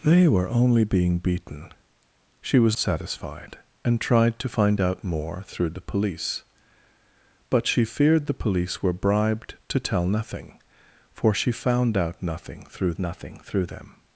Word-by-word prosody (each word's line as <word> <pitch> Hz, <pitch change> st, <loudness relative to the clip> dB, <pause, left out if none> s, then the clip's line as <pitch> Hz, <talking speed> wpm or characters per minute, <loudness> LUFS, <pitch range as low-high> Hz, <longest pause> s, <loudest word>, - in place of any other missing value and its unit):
"They 175 Hz, +3 st, +7 dB
were 90 Hz, -, +3 dB
only 120 Hz, -1 st, +4 dB
being 90 Hz, -4 st, +1 dB
beaten." 90 Hz, -5 st, -5 dB, 0.7 s
She -, -, +2 dB
was 115 Hz, -3 st, +5 dB
satisfied, -, -, -4 dB, 0.3 s
and 120 Hz, -1 st, +2 dB
tried 115 Hz, -1 st, +3 dB
to 130 Hz, -, -3 dB
find 105 Hz, -3 st, +2 dB
out 90 Hz, 0 st, 0 dB
more 85 Hz, 0 st, -4 dB
through 90 Hz, -3 st, -3 dB
the 95 Hz, +3 st, -11 dB
police. 100 Hz, -4 st, -3 dB, 1.1 s
But -, -, +2 dB
she 120 Hz, -, +4 dB
feared 145 Hz, +6 st, +3 dB
the 145 Hz, -, -1 dB
police 90 Hz, -4 st, -2 dB
were 90 Hz, -2 st, +1 dB
bribed 105 Hz, +4 st, 0 dB
to -, -, 0 dB
tell 90 Hz, 0 st, -1 dB
nothing, 110 Hz, +3 st, -5 dB, 0.5 s
for 110 Hz, -2 st, +2 dB
she 120 Hz, -, +1 dB
found 120 Hz, -2 st, +1 dB
out 85 Hz, 0 st, -2 dB
nothing 85 Hz, -2 st, -7 dB
through 90 Hz, -3 st, -3 dB
nothing 90 Hz, -2 st, -7 dB
through 95 Hz, -2 st, -2 dB
them. -, -, -15 dB
100 Hz, 155 wpm, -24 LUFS, 90-115 Hz, 1.1 s, They